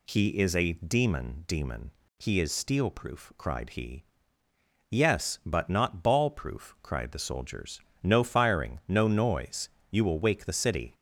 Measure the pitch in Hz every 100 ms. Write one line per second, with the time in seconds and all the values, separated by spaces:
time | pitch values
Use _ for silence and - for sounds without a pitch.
0 | - 104 101 98 95 87 87 82 82 120
1 | 123 73 60 69 82 82 67 55 - _
2 | _ _ - 98 78 - - 139 120 -
3 | - - - - - 64 60 - 60 65
4 | _ _ _ _ _ _ _ _ _ 110
5 | 156 104 - - 82 82 82 98 123 90
6 | 113 139 147 147 - - - - - 69
7 | 60 - - 65 64 - - - _ _
8 | 90 117 120 120 120 87 58 62 - 101
9 | 110 107 117 76 65 - - _ _ 101
10 | 101 80 110 98 - 85 123 73 58 _